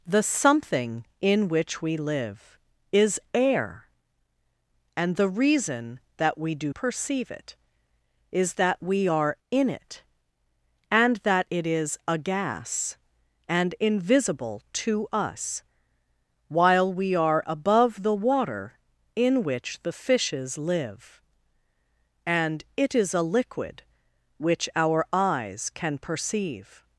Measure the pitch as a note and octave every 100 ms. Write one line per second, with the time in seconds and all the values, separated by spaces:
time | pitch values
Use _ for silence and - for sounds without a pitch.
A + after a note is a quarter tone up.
0 | - G#3 G#3 - C#4+ D4+ - D3 A#2+ A2+
1 | - _ G3 G#3 G3 D#3+ E3 - D#3+ D#3+
2 | D3+ D3 A2+ G2+ - _ _ _ _ G3+
3 | G#3+ - _ B3 C4 A3 G#2 E2+ _ _
4 | _ _ _ _ _ _ _ _ _ -
5 | F3 F3 G3 F#3+ C#4 D4+ F#3 A#2+ A#2 B2+
6 | _ - D#3+ - D#3+ D3+ D3 - B3+ -
7 | - C4+ A#3 - - - _ _ _ _
8 | _ _ _ F3+ F#3 - F#3 - F3 G3
9 | F#3 D#3 D3 - _ B3+ C4 C#3+ _ -
10 | _ _ _ _ _ _ _ _ _ A3
11 | A#3+ A3+ G#3+ F#3 F3+ F3+ E3 D#3+ D3+ -
12 | - E3 D3 F#3+ F3 F#2 A#2+ - - -
13 | _ _ _ _ - F3 F3+ - G#3+ G#3
14 | F3 C4+ A#3 D3 A#2 G#2 _ - - G#3+
15 | A3 G#3+ D3 G2 - - _ _ _ _
16 | _ _ _ _ _ D#3+ F3 F#3 F#3+ F#3
17 | F#3+ F3+ D#3+ D#3 - D#3 E3+ A3 A#3+ A3
18 | G#3 G#3 A3+ C4+ F#3+ G#2 G2 _ _ _
19 | _ - B3 C4 D#3+ B2 - - E3+ -
20 | - B3 - C#3+ C3 D3+ D3+ F3 B2 G2
21 | - - _ _ _ _ _ _ _ _
22 | _ _ - E3+ D#3+ D#3 - - C#4 B3+
23 | F#3+ F3 E3 A3 B3 - F#2+ - _ _
24 | _ _ _ _ D#3+ E3 - D#3+ D#3+ D#3+
25 | - F#3 G3 D3 G#2+ G2 - - E3 C#3+
26 | - D#3 - G#3+ F#3+ G#2 F#2+ - _